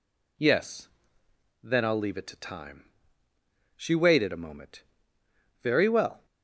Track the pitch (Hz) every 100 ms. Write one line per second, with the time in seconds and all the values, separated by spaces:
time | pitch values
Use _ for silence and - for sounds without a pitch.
0 | _ _ _ _ 151 101 - - - _
1 | _ _ _ _ _ _ 110 123 113 110
2 | 104 92 - - - 90 73 71 - _
3 | _ _ _ _ _ _ _ _ - 165
4 | 175 151 98 82 82 73 71 - _ _
5 | _ _ _ _ _ _ 127 127 214 226
6 | - - _ _